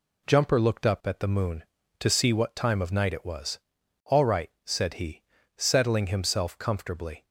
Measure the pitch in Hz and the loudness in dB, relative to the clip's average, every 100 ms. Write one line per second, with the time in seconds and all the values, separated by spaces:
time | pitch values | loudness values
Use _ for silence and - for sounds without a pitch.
0 | _ _ - 143 147 131 113 - 113 98 | _ _ 2 2 4 2 2 2 0 0
1 | 98 - 101 98 90 80 - _ _ _ | -4 -4 -2 0 -2 -6 -12 _ _ _
2 | 113 - 127 110 117 - 120 101 87 101 | 0 2 2 2 0 -2 -2 0 0 0
3 | 98 82 90 78 - - _ _ _ _ | -2 -4 -8 -8 -8 -10 _ _ _ _
4 | - 139 131 95 80 _ - - 92 - | 0 2 4 0 -4 _ -8 -4 -2 -4
5 | 85 80 _ _ _ _ - 135 120 110 | -8 -8 _ _ _ _ 0 2 2 0
6 | 98 98 90 107 87 - - 104 - 85 | 0 -2 -2 -2 -4 -6 -4 -4 -6 -8
7 | 82 76 _ | -10 -12 _